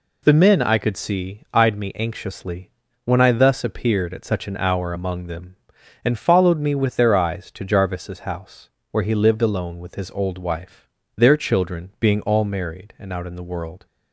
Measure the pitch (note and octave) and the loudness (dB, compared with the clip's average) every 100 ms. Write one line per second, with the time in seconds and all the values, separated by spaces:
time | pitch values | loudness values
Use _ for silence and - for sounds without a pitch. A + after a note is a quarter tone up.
0 | _ _ - D3+ F#3+ F3+ B2 A2 A2 G2 | _ _ 4 6 6 4 2 0 0 -4
1 | - G2 F#2 G#2 _ A2+ A2+ G#2 G2 - | -6 -4 -6 -12 _ 2 2 2 -8 -6
2 | A2+ - G#2 - F#2 F2 F#2+ _ _ _ | -8 -6 -10 -8 -8 -8 -12 _ _ _
3 | - B2+ B2+ A#2 C3 C3 A#2 - A#2+ G2+ | 0 4 4 6 4 2 -6 -2 0 0
4 | F2+ - - G#2+ - F#2+ F#2+ F#2 F2 F2 | -2 -8 -6 -4 -4 -4 -2 -2 -4 -6
5 | F2+ F2+ F2 E2+ F2+ _ _ _ _ _ | -6 -6 -8 -12 -12 _ _ _ _ _
6 | B2 A#2+ - F3 F3+ D#3+ D3 C#3+ C3 - | -4 -2 4 4 4 2 0 0 -2 2
7 | A#2+ G2 E2+ F2 - - F#2+ G2+ F#2+ F#2 | 4 4 2 -4 -12 -12 0 2 2 -2
8 | - F#2+ - F#2+ F#2+ - - _ _ A2 | -8 -10 -8 -10 -12 -20 -20 _ _ -4
9 | G2 A2 G#2+ A2 A2+ G2 F2 E2+ F2 - | -2 2 2 2 -2 -2 -6 -8 -12 -10
10 | F#2 - G2 F2+ F2 E2 F2+ _ _ _ | -10 -4 -4 -4 -4 -6 -8 _ _ _
11 | _ - A#2+ D3+ - G#2 F2+ E2+ F#2 _ | _ 4 4 4 2 0 0 -6 -12 _
12 | A2 G#2 - G#2+ G#2 G2 F2 F2 F#2+ _ | 0 0 0 0 0 -4 -6 -8 -16 _
13 | G2+ F2+ F2 F2+ F2 F2 E2 F2 _ _ | -10 -8 -8 -10 -8 -8 -8 -12 _ _
14 | _ | _